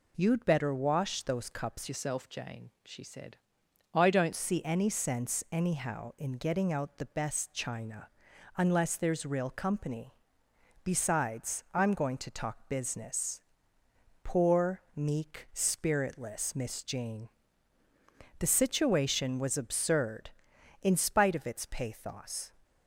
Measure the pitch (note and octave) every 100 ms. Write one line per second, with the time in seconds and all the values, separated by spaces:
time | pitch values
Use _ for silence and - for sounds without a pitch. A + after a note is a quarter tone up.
0 | _ - F#3+ B3 - D3+ C#3+ C3+ C#3 D#3
1 | G3 - - B2 - - A#2 - - C3+
2 | C#3+ C3 - - B2+ A#2 A#2 _ - -
3 | - - - - _ _ _ _ _ E3
4 | F3+ F#3+ E3 - - E3+ D3+ F3 G#3 -
5 | - A#2+ B2 - - E3 F3 D#3 B2+ G#2
6 | A2+ - D3 B2+ D#3+ E3+ F#3+ D3 C#3+ _
7 | C3+ - D3+ - - - - A#2 A2 G#2+
8 | - _ - - - - F3+ F3 E3 -
9 | E3+ D#3+ C#3+ C#3 B2+ - F#3+ G#3 D3 A#2
10 | B2 _ _ _ _ _ _ - - F3+
11 | - E3 A#2+ A2+ - - _ F3 G3 G3
12 | C3+ C3 - - A#2 - - C3+ A#2+ A#2+
13 | A2+ - - - _ _ _ _ _ _
14 | _ _ - F3+ F3 F3 F3 F#3+ _ -
15 | D3 D3+ D#3 - - - - - E3 D3
16 | C3 - A2+ G#2+ - C#3 B2 - - C3
17 | A#2+ A2 A2+ _ _ _ _ _ _ _
18 | _ _ - - E3+ - C4 - D4 F3+
19 | C#3 - C3 C3 C3 C#3+ A#2+ - - D#3+
20 | A2+ A2 - - _ _ - - F#3+ F#3
21 | - - G3+ E3 B2+ - - - A#2 G#2+
22 | - F2+ - - - _ _ _